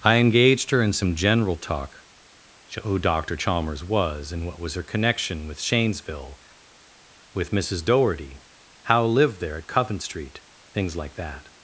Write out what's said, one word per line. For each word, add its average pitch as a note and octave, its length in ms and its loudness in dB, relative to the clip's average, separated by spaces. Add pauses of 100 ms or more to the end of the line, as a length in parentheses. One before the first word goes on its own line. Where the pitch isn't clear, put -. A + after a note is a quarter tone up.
I A2 120 6
engaged A#2+ 560 4
her C3 100 4
in G#2 120 2
some F#2 200 0
general G2 420 2
talk: D2 500 -6 (760)
who G2+ 160 0
Doctor E2 380 0
Chalmers D#2+ 480 -2
was, D#2+ 480 -2
and E2+ 160 -4
what E2+ 120 -10
was E2 140 -6
her F2+ 80 -4
connection G#2+ 680 -2
with D2+ 140 -10
Shanesville, D#2+ 760 -2 (920)
with F2+ 180 -4
Missus F#2+ 320 -2
Doherty, D#2+ 560 0 (440)
how A#2 220 4
lived A2+ 360 2
there D#2 160 -6
at D#2+ 100 -12
Covent A2 360 -2
Street, - 420 -12 (320)
things F2+ 240 -2
like D2 160 -8
that. D2+ 340 -10 (160)